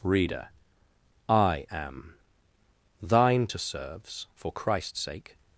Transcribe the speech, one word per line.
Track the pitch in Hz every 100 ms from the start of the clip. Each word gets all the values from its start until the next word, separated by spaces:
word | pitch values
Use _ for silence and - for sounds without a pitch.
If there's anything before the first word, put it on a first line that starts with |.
Reader, | 95 98 87 64 - _ _ _ _ _ _ _ -
I | 110 98 76 -
am. | 87 71 65 78 - _ _ _ _ _ _ _ _
Thine | 87 117 123 123
to | 110 -
serves, | - 71 67 - - - - _
For | 82
Christ's | - - 98 - -
sake. | - 82 - - _